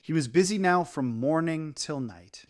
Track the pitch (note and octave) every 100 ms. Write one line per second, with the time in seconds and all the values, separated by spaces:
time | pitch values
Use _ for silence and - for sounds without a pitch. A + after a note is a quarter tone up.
0 | - D#3+ B2+ D3+ F#3+ G#3 F#3 F3+ E3 D3
1 | B2+ A2+ C3+ D#3+ E3 D#3+ D#3 C#3+ - C#3+
2 | A#2+ F2+ F2+ -